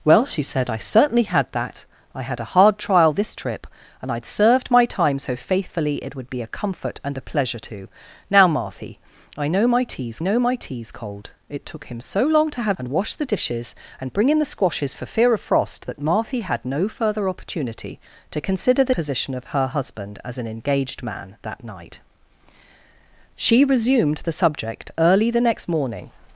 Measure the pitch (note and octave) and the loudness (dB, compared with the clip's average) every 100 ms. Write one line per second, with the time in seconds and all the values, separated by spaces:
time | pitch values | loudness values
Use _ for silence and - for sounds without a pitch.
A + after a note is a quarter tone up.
0 | D3+ F3 C4+ - C#3 C3+ B2 A2 - A3 | 6 6 4 -4 -2 -2 -2 -2 4 4
1 | D4 A#3+ G#3 F3 B2+ A#2+ A#2+ - - _ | 4 2 2 0 0 -4 -6 -10 -20 _
2 | _ - B2 - A2+ F3+ G#3 G#3 - F#3 | _ -10 -6 -6 0 6 6 4 2 4
3 | D#3+ D#3 G#3+ - C3 G#2+ - - - _ | 4 2 -4 -4 -6 -6 -10 -18 -20 _
4 | C3+ A#2 - - G#3+ B3+ - A#3+ A#3+ - | -6 -4 -2 4 4 4 4 2 4 2
5 | D#3+ C#3 - B2 - F#3+ F#3 - D3+ D3 | 0 0 -2 -6 -2 -2 -2 -4 -2 -2
6 | - C3+ B2+ B2+ A2+ - G3 F3+ B2+ - | -6 -10 -8 -8 -8 -6 -6 -4 -6 -6
7 | C#3 C#3 - D#3 C3 A2+ - G2+ F#2+ - | -8 -8 -4 -2 -2 -6 -10 -12 -14 -18
8 | - - _ G3+ F#3 C#3 G2+ - G2+ G2+ | -20 -20 _ 4 6 4 -2 -8 -14 -14
9 | _ _ _ - D3 F3+ A#3+ B3 B3 - | _ _ _ -6 -2 0 2 0 -2 -6
10 | A#2+ A2+ E3+ A3+ A#3+ B3 - B2 A2+ - | -6 -2 0 0 0 -2 -6 -8 -8 -10
11 | G#2+ G2+ - _ _ C#3+ - - - A#2 | -10 -10 -14 _ _ -10 -8 -12 -10 -6
12 | - F#3+ D4 D#4 D#4 C4+ G#3+ F#3+ B2 D3 | -2 0 2 2 2 -2 -2 -2 -2 -2
13 | G#3 - D4 F#3 - A#2+ A#2+ - - - | -2 -4 -2 -2 -2 -4 -6 -10 -20 -8
14 | C3 - B3 D4+ D4+ - F3+ - C#3 - | -4 2 2 4 2 2 2 2 -4 -4
15 | - - B3 A3 - E3 G2+ - - - | -4 2 2 2 2 2 2 -4 -8 -4
16 | D3 F#3+ A3+ B3 F3+ B2+ B2+ C#3 G#3+ - | 0 0 0 -6 -2 -4 -2 -2 -2 0
17 | A3 G#3+ G3 F3+ - E3+ B2+ - - - | -2 0 -4 -4 -8 -4 -4 -6 -10 -12
18 | - - _ D#3 - F#3+ - B3+ C4 B3 | -18 -20 _ -4 -2 2 4 4 2 2
19 | D3+ C3 - B2+ - C#3+ C3 C3 C3 - | 0 -2 -2 -6 -4 -2 0 -2 -4 -8
20 | G2+ G#2 B2 B2 A2+ A2+ C#3+ C#3 C3+ - | -10 -10 -10 -6 -6 -6 -2 0 -2 -6
21 | A#2 - F#2+ G#2 A2 - A#2 F#2+ E2+ - | -8 -8 -14 -12 -12 -10 -12 -14 -12 -14
22 | _ _ _ _ _ _ _ _ _ _ | _ _ _ _ _ _ _ _ _ _
23 | _ _ - - - A#3 C4+ C4 A3 C4+ | _ _ -20 -4 4 4 6 4 4 4
24 | D#3 D3+ - D#3 E3+ D3 A2+ - - - | 2 0 -2 2 0 0 -8 -8 -10 0
25 | E3 G3 A3+ A#3 A#3+ - - D#3+ C3 G2 | 4 4 2 2 0 0 0 0 -2 -4
26 | A2 - - | -12 -20 -20